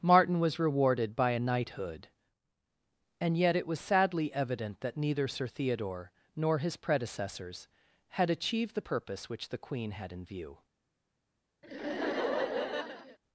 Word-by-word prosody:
Martin 180 0 +8
was 165 -2 +2
rewarded 135 -8 +3
by 125 0 +4
a 120 -1 +1
knighthood; 120 -9 -2 1.1
and 165 -1 +2
yet 175 0 +5
it 180 - 0
was 165 -2 -2
sadly 185 -6 +3
evident 120 -7 -3
that 125 0 -4
neither 150 -2 +1
Sir 130 +1 -3
Theodore 105 -9 -3 0.2
nor 155 0 +2
his 165 +2 -2
predecessors 100 - -3 0.4
had 180 -2 +2
achieved 225 +6 0
the 210 - -2
purpose 100 - -5
which 115 -1 -7
the - - -5
Queen 115 -7 -6
had 95 -3 -9
in 90 0 -10
view. 90 -6 -11
135 Hz, 130 wpm, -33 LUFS, 110-165 Hz, 1.1 s, Martin